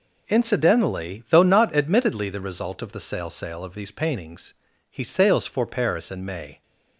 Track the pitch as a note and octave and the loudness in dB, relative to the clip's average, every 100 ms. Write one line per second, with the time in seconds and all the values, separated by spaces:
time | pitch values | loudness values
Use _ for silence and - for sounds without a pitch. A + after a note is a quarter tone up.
0 | _ _ - A3+ A3+ F3 D#3 A#3+ E3+ F#2 | _ _ 0 0 2 2 4 4 2 0
1 | E2 G#2 - E3 F#3 G3 A3 D3 C#3+ G3+ | -4 -10 4 6 6 4 4 0 2 2
2 | - A#2 G2+ F#2+ F#2+ F2+ F#2 G2 G#2+ G2+ | 2 -2 -4 -2 -6 -4 -6 -6 -8 -6
3 | - F#2+ E2+ - F2 E2 F2+ F#2+ G2+ - | -4 -4 -4 -6 -6 -6 -8 -8 -10 -4
4 | D#3+ A#2+ D#2+ E2+ - _ _ _ _ - | -4 -4 -8 -12 -14 _ _ _ _ -10
5 | B2 - G3+ C#3 - - A#2+ - A#2+ E2+ | -6 2 4 4 0 -4 -4 -2 -2 -2
6 | - F#2 F#2+ F2+ D2 - _ _ _ | -6 -8 -6 -8 -10 -16 _ _ _